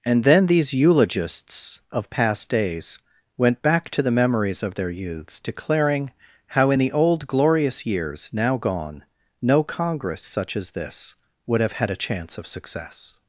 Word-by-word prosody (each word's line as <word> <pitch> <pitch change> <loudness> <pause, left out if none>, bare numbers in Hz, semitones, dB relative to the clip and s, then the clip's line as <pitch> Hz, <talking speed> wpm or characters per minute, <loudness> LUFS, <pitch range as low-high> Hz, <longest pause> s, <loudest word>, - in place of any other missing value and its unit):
And 120 -1 +3
then 170 +8 +7
these 165 -5 +3
eulogists 150 +4 +2
of - - -5
past 110 -3 +1
days 95 -9 -1 0.4
went 120 0 +2
back 165 +2 +2
to - - +1
the 130 -3 0
memories 115 -5 +1
of 100 -3 -4
their 95 -3 -4
youths, 85 -3 -8
declaring 145 -3 -1 0.4
how 135 0 +3
in 135 - +3
the 130 0 +2
old 160 -1 +2
glorious 140 -1 +2
years, 85 -9 -3
now 120 +4 0
gone, 75 -8 -5 0.4
no 140 +5 +4
congress 165 -3 -4
such - - -2
as - - -3
this - - -4 0.3
would 115 -1 +1
have 110 - 0
had 120 -5 -2
a 95 - -3
chance 90 -6 -4
of - - -7
success. - - -4
125 Hz, 165 wpm, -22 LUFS, 100-145 Hz, 0.4 s, then